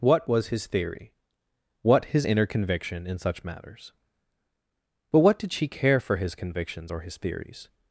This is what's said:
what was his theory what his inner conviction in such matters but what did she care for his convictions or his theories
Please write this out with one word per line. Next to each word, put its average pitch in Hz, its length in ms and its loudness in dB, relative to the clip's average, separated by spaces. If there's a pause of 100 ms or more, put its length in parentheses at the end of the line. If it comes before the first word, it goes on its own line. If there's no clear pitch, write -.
what 147 260 4
was 117 200 2
his 110 180 -4
theory 90 480 -4 (680)
what 123 340 4
his 143 80 2
inner 107 240 2
conviction 90 580 -4
in 90 140 -6
such - 240 -4
matters - 480 -14 (1200)
but 156 80 6
what 196 220 6
did 190 100 -8
she - 160 -4
care 135 320 2
for 107 160 0
his 87 220 -4
convictions 85 560 -8
or 82 100 -6
his 85 160 -12
theories - 540 -8 (200)